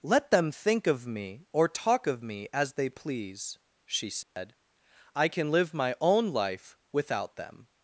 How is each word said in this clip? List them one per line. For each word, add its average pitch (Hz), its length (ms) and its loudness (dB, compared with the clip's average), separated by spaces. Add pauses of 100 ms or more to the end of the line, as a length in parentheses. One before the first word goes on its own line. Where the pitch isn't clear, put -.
"Let 226 280 2
them 165 200 4
think 214 360 0
of 131 180 0
me 107 460 -8
or 160 160 4
talk 233 400 0
of 123 160 -4
me 107 280 -10
as 139 220 -2
they 135 160 -2
please," 110 680 -8 (260)
she - 240 -4
said; - 460 -10 (580)
"I 151 140 2
can 156 240 0
live 170 220 2
my 127 260 0
own 202 320 4
life 98 460 -4 (120)
without 127 460 -2
them." 85 320 -14 (160)